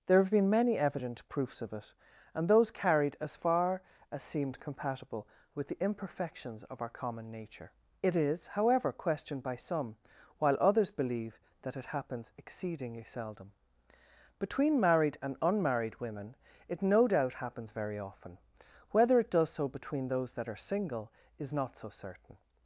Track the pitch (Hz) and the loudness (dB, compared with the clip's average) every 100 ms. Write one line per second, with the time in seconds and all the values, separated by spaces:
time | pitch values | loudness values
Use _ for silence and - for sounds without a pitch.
0 | - 185 190 208 196 214 240 214 143 139 | 6 6 6 4 4 4 4 2 2 0
1 | 123 117 - - 131 - 113 107 - _ | -6 -8 -6 -4 -4 -4 -8 -8 -12 _
2 | _ - - - 170 214 233 - 190 151 | _ -20 -10 -4 4 6 6 0 2 4
3 | 147 - 147 - 170 170 180 185 _ _ | 2 -2 -8 -2 0 2 2 -2 _ _
4 | _ 139 - 151 135 127 - 139 143 135 | _ -6 -2 0 -2 -6 -10 -6 -6 -6
5 | - 110 - - _ - 143 - 196 202 | -8 -10 -10 -20 _ -10 -8 -2 -2 -2
6 | 196 - 170 - 127 110 - 131 117 - | -8 -6 -8 -8 -10 -12 -12 -8 -8 -6
7 | 123 117 113 113 110 - 80 _ _ _ | -6 -6 -10 -12 -12 -16 -18 _ _ _
8 | 190 170 147 170 - 202 220 254 143 - | 0 2 2 0 -2 0 4 4 0 -2
9 | 180 151 - 139 127 123 - 165 120 110 | -2 -2 -4 -6 -6 -4 -2 -2 -4 -8
10 | - - - _ 147 139 175 208 196 - | -20 -20 -20 _ 2 6 4 4 2 0
11 | 127 120 113 - _ _ 131 135 123 143 | -2 -2 -4 -10 _ _ -10 -8 -6 -6
12 | - 120 117 - - - 180 156 123 117 | -6 -10 -10 -16 -8 -4 -4 -4 -8 -8
13 | 110 127 110 104 101 _ _ _ _ - | -8 -8 -8 -10 -16 _ _ _ _ -20
14 | - - - _ 196 - 294 294 185 165 | -20 -20 -20 _ -4 2 2 4 6 6
15 | 156 - 139 131 170 208 160 120 113 - | 4 0 -6 0 0 2 2 0 -2 -6
16 | 120 104 104 131 - - - 175 196 208 | -8 -8 -12 -16 -20 -20 -10 -2 4 4
17 | 240 175 131 - 123 - 110 113 107 104 | 6 4 2 -2 -8 -8 -10 -6 -4 -4
18 | 98 - 90 87 _ _ - - _ 208 | -8 -10 -18 -18 _ _ -20 -20 _ 2
19 | 233 247 214 170 160 - 139 135 - 143 | 6 4 4 2 2 0 -4 -4 -6 -6
20 | 131 131 127 - 113 104 - 202 185 117 | -2 -2 -2 -6 -6 -4 -2 -2 -2 -6
21 | 107 _ _ _ 139 147 131 - 107 - | -8 _ _ _ -4 -2 -4 -6 -12 -10
22 | 98 90 _ 101 _ _ | -12 -14 _ -20 _ _